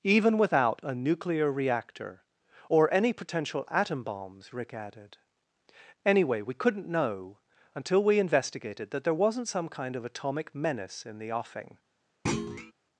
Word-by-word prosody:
"Even 220 +2 +6
without 210 -2 +4
a 135 -3 -5
nuclear 155 +3 0
reactor 130 -4 -3 0.5
or 155 0 +6
any 230 +6 +4
potential 160 -8 -4
atom 165 - 0
bombs," 95 0 -11
Rick 120 -1 -9
added. 105 -1 -13 0.9
"Anyway, 195 - +4
we 130 +5 -7
couldn't 210 -6 0
know 100 - -2 0.4
until 185 +8 +2
we 210 0 +5
investigated 140 - -1
that 140 - -5
there 165 - +2
wasn't 220 +8 +1
some 180 -5 -3
kind 130 -4 -7
of 125 -2 -7
atomic 140 +6 -6
menace 140 - -5
in 110 -2 -13
the 110 +1 -9
offing." 115 0 -7
145 Hz, 140 wpm, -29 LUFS, 115-190 Hz, 0.9 s, Even